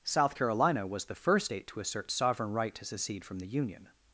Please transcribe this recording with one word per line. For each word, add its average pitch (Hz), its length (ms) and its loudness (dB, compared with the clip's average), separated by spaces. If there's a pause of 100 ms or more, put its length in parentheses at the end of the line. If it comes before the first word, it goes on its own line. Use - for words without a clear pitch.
South 143 320 4
Carolina 120 540 2
was 98 180 -4
the - 100 -10
first 196 320 4
state 98 240 -6
to - 120 -8
assert - 300 -6
sovereign 117 400 0
right 110 240 -2
to - 100 -14
secede 101 400 -6
from 95 160 -8
the 92 80 -8
union. 117 420 -4 (240)